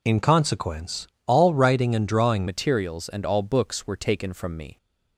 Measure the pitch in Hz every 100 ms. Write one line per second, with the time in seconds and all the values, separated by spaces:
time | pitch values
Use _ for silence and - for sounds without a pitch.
0 | 117 110 - 165 147 - - 78 85 -
1 | - _ - 139 175 143 131 131 123 113
2 | 101 110 120 107 92 - 147 123 90 82
3 | - 101 87 104 101 131 104 - - 98
4 | - 104 95 90 92 82 71 - _ _
5 | _